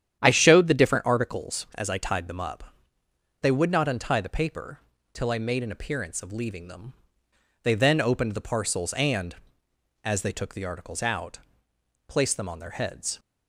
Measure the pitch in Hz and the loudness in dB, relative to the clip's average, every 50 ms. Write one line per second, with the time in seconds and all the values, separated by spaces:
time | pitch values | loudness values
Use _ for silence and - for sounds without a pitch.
0 | _ _ _ _ - 131 123 - - 165 160 180 175 160 151 127 135 - 139 123 | _ _ _ _ 4 4 4 8 8 10 10 10 10 6 6 4 6 4 4 0
1 | - 120 120 117 120 - - 95 - - - - - - - - 107 98 95 95 | 2 2 2 2 0 -2 -4 -10 -8 -8 -10 -10 -10 -12 -8 -8 -4 -4 -4 -4
2 | - - 104 92 87 87 90 90 90 76 - - - - _ _ _ _ _ _ | -2 -2 -2 -2 -2 -6 -8 -6 -6 -8 -8 -10 -16 -20 _ _ _ _ _ _
3 | _ _ _ _ _ _ _ _ - 139 135 135 165 170 180 165 151 143 127 110 | _ _ _ _ _ _ _ _ 2 2 4 4 2 2 2 2 2 2 -2 -4
4 | - - 135 113 92 - - - 160 160 _ - - - 147 - _ _ _ _ | -2 0 0 0 0 -2 -4 -4 -4 -4 _ -10 -14 -14 -16 -20 _ _ _ _
5 | _ _ _ - 123 120 117 113 110 117 123 127 123 110 92 - - - 151 131 | _ _ _ -4 -2 -2 -2 -2 -2 -2 -2 -2 -4 -6 -8 -10 -8 -6 -6 -6
6 | 98 85 - - - 92 101 113 120 113 95 87 85 90 87 90 104 127 - _ | -6 -8 -10 -10 -10 -8 -8 -6 -6 -6 -8 -10 -14 -14 -16 -16 -16 -18 -18 _
7 | _ _ _ _ _ _ _ _ _ _ _ _ _ 123 113 101 127 139 156 156 | _ _ _ _ _ _ _ _ _ _ _ _ _ 0 2 4 4 4 4 4
8 | 117 120 127 - 127 113 98 104 - - 120 113 95 - - 98 87 85 - - | 2 0 0 0 0 -2 -4 -6 -6 -4 -4 -4 -2 -2 -4 -4 -4 -4 -4 -2
9 | 139 147 127 98 90 87 - - - _ _ _ _ _ _ _ _ _ _ _ | -2 -2 -2 -2 -4 -8 -12 -16 -20 _ _ _ _ _ _ _ _ _ _ _
10 | - 110 107 95 - 104 - - 101 - - 98 98 90 87 87 - - 92 - | -4 -2 -2 -2 -2 -4 -6 -6 -8 -8 -8 -10 -8 -8 -10 -10 -12 -12 -8 -4
11 | 120 117 110 90 85 87 - - _ _ _ _ _ _ _ _ _ _ _ _ | -4 -4 -4 -4 -8 -10 -14 -20 _ _ _ _ _ _ _ _ _ _ _ _
12 | _ - - 151 139 - - - 107 90 82 80 85 87 - - 120 - - - | _ -4 0 0 0 0 -2 -4 -6 -8 -8 -10 -12 -12 -6 -6 -6 -6 -6 -8
13 | - - - - _ _ _ _ _ | -8 -8 -8 -8 _ _ _ _ _